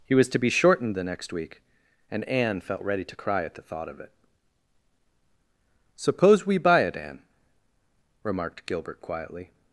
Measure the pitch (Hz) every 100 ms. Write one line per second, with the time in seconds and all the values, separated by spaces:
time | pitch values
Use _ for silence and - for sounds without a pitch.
0 | _ 131 127 127 123 - 175 185 120 95
1 | 90 90 - 87 80 - _ _ _ _
2 | _ 107 - 131 117 95 - 95 98 101
3 | 90 - - 98 80 - - 80 80 71
4 | 76 _ _ _ _ _ _ _ _ _
5 | _ _ _ _ _ _ _ _ _ -
6 | - - 185 208 196 190 175 175 92 78
7 | 76 69 _ _ _ _ _ _ _ _
8 | _ _ 110 92 85 - - 85 80 -
9 | - 82 80 85 92 _ _